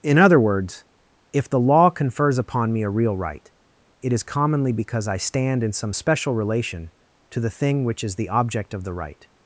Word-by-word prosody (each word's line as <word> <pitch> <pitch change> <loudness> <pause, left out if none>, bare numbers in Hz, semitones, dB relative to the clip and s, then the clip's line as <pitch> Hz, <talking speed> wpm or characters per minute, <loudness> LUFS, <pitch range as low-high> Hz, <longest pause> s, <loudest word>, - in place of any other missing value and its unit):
In 145 0 +4
other 175 -3 +9
words, 100 -5 -1 0.5
if 140 -2 -1
the 135 -2 +1
law 155 +8 +7
confers 145 -4 0
upon 120 -2 -1
me 110 - -1
a 105 - -2
real 110 0 0
right, 95 -1 -8 0.5
it 130 - -3
is 120 -3 0
commonly 145 -2 0
because 115 -1 -4
I 95 -2 -2
stand 130 +4 -1
in 110 -2 -2
some 105 +1 -4
special 140 +4 0
relation 110 -6 -3 0.4
to 120 - -5
the 115 -1 -2
thing 140 +4 -1
which 115 -2 -3
is 105 -4 -5
the 110 -2 -5
object 115 -2 -2
of 95 - -8
the 95 -1 -8
right. 80 -5 -11
115 Hz, 205 wpm, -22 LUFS, 105-140 Hz, 0.5 s, other